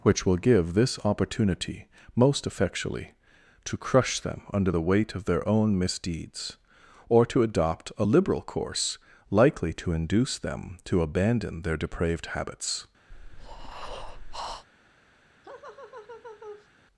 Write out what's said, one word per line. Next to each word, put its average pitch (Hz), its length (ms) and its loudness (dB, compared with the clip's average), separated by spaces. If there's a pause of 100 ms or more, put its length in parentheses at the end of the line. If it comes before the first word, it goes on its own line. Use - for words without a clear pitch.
Which - 220 4
will 92 120 4
give 87 360 4
this 113 320 2
opportunity - 800 0 (280)
most 135 320 4
effectually - 640 -4 (540)
to - 120 -6
crush - 420 2
them 80 220 -8 (100)
under 95 200 2
the 85 120 2
weight 98 320 2
of 95 120 -8
their 87 200 0
own 107 320 4
misdeeds, - 800 -6 (520)
or 117 180 6
to - 160 2
adopt 87 560 0
a 110 60 0
liberal 117 400 4
course - 560 -6 (320)
likely 101 440 4
to - 180 -4
induce 82 460 0
them 71 460 -8
to 87 180 2
abandon 87 600 0
their 82 160 -2
depraved 82 500 -4
habits? - 600 -8 (4000)